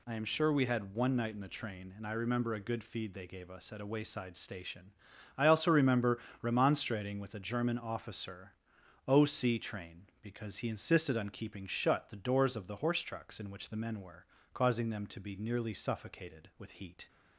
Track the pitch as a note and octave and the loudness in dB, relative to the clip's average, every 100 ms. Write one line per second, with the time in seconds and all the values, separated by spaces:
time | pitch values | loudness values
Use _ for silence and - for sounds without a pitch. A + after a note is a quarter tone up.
0 | - A2+ A2 - D#3 C#3+ B2 A#2 G2 G#2 | -6 -4 -4 2 2 4 2 0 -2 0
1 | B2+ B2+ A2+ G#2 G2 - A2 F#2 F#2 G2 | 2 2 0 -4 -8 -8 -8 -8 -12 -10
2 | G#2+ A2+ A#2+ B2 A#2 G#2+ G2+ A#2 - A#2 | -6 -2 2 2 2 -2 -2 -4 -2 -4
3 | A2 F#2+ F2+ F#2 F2 F2+ - G#2+ G#2 A2 | -4 -6 -10 -12 -12 -12 -12 -10 -6 -6
4 | A2 A2 F#2 F2+ - G2 F#2 F2+ F#2 _ | -4 -6 -6 -8 -8 -8 -10 -12 -16 _
5 | - - - - D3 D#3+ - D#3 C3+ B2 | -20 -20 -16 4 6 6 6 6 6 6
6 | A#2+ A#2+ - - A#2+ A#2+ C3+ D3 - A2 | 4 2 -4 -6 0 6 6 6 2 -2
7 | G2+ G2+ G2+ G#2 G2 A#2+ A#2+ A#2+ A#2 A2+ | -2 -6 -6 -8 -4 0 0 0 -2 -4
8 | - - - F2+ F#2+ _ _ _ _ _ | -6 -8 -8 -10 -16 _ _ _ _ _
9 | - C#3 D3 - B2 A2+ - G#2 E2+ E2+ | 6 8 8 4 2 2 -2 -8 -10 -16
10 | G2+ _ G#2 - G#2+ - A#2 G#2+ - E3 | -20 _ -16 -10 -6 -4 -4 -2 4 4
11 | D3+ A2+ G2+ - A2+ G2+ G2 - D#3+ A2+ | 4 0 -2 -6 -8 -8 -6 0 2 2
12 | - G2 B2+ C3 C3+ A#2 F2 G2+ D#3 F3 | -2 -8 0 4 4 0 -8 -4 -2 -2
13 | - F2+ - - G2+ G2 - A2 A2+ G#2+ | -4 -10 -10 -10 -8 -8 -8 -6 -4 -6
14 | F#2 E2+ _ _ _ - B2+ A#2 A2+ G#2+ | -8 -16 _ _ _ 2 2 4 0 -2
15 | G2+ - G2+ F#2+ A2 A#2+ A2+ G#2 - A2+ | -6 -8 -8 -6 -2 -2 -2 -4 -4 -4
16 | G2+ - F2+ D#2+ - _ F#2+ - F2+ - | -6 -12 -14 -14 -20 _ -16 -12 -14 -12
17 | - _ _ | -20 _ _